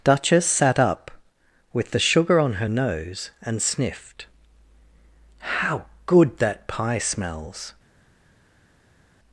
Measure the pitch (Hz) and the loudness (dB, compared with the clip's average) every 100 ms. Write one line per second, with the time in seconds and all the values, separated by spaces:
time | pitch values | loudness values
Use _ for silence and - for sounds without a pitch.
0 | - 139 - 170 175 - 139 127 117 82 | 4 2 4 2 2 2 2 4 2 0
1 | - - _ _ _ _ _ 123 - 117 | -10 -20 _ _ _ _ _ -6 -2 -2
2 | - 165 170 175 143 98 110 113 135 80 | 2 2 4 2 2 -2 -2 -2 -2 -4
3 | 82 92 - _ - 110 - - 117 - | -8 -12 -16 _ -6 -4 -4 -2 -4 -6
4 | - - - _ _ _ _ _ _ _ | -20 -20 -20 _ _ _ _ _ _ _
5 | _ _ _ _ - - 185 139 - - | _ _ _ _ -8 -4 -4 -6 -10 -16
6 | - 175 147 - 110 98 - - 113 117 | 4 6 6 2 -2 -2 -10 -6 -4 -2
7 | - - 90 78 78 - - _ _ _ | -4 -4 -6 -6 -12 -14 -16 _ _ _
8 | _ _ _ _ _ _ _ _ _ _ | _ _ _ _ _ _ _ _ _ _
9 | _ _ _ | _ _ _